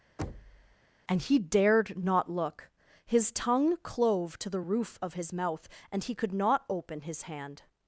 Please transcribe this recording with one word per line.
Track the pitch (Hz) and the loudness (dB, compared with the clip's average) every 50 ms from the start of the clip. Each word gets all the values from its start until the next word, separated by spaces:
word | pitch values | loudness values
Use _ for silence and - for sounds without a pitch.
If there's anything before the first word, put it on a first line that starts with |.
| _ _ _ - 76 73 - - - - - _ _ _ _ _ _ _ _ _ _ - | _ _ _ -10 -10 -10 -10 -16 -20 -20 -20 _ _ _ _ _ _ _ _ _ _ -2
And | 185 180 | -2 -2
he | - - 277 269 | 2 4 2 2
dared | 185 156 - 202 196 208 220 226 208 - 185 190 | 2 2 4 4 6 6 6 6 4 0 -6 -4
not | 180 190 190 180 - 170 | 0 2 2 2 0 0
look; | 170 180 165 151 - - - _ _ _ _ _ _ _ _ | -2 -2 -2 -4 -4 -10 -20 _ _ _ _ _ _ _ _
his | - 226 233 220 - | 2 2 2 2 2
tongue | - - - 240 247 262 285 320 349 - | -4 -4 0 2 2 4 4 2 2 0
clove | _ - - - 240 226 208 180 170 170 - - | _ -10 0 2 2 4 4 2 -2 -4 -8 -10
to | - 196 | -8 -6
the | 190 185 | -6 -6
roof | 175 170 202 240 220 - - - | -2 0 0 0 -2 -4 -6 -8
of | - 175 - | -10 -8 -6
his | 185 170 165 | -8 -8 -6
mouth, | 185 175 180 175 160 160 - - - - - - | -4 -4 -2 -2 -4 -4 -10 -20 -20 -20 -14 -6
and | - 196 190 | -6 -6 -4
he | - 233 | -4 -4
could | - 233 196 | -4 -4 -2
not | 190 196 196 214 262 262 - - | 0 0 2 2 2 0 0 -4
open | 202 175 - - 156 151 | -6 -6 -4 -8 -10 -8
his | 147 165 160 - | -8 -8 -10 -8
hand. | - - 160 147 139 143 143 - - _ _ _ _ | -10 -10 -10 -10 -10 -10 -12 -16 -20 _ _ _ _